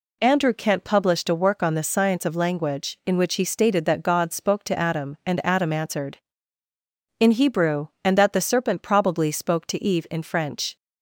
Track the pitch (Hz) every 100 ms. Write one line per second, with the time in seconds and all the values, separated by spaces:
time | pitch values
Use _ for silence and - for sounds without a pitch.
0 | _ _ 233 285 269 - 220 190 - 208
1 | 185 170 - 165 185 208 170 160 151 -
2 | 196 180 170 170 175 180 156 139 - -
3 | - 180 180 - 180 - 226 185 160 156
4 | 180 175 170 - - 202 - 180 170 160
5 | 139 147 - 180 - 185 165 156 156 151
6 | 139 - _ _ _ _ _ _ _ _
7 | _ _ 226 220 277 214 160 147 151 _
8 | 190 190 202 190 - 247 247 180 - 202
9 | 190 165 156 151 - 170 - - 202 175
10 | - 160 160 175 151 - - - _ _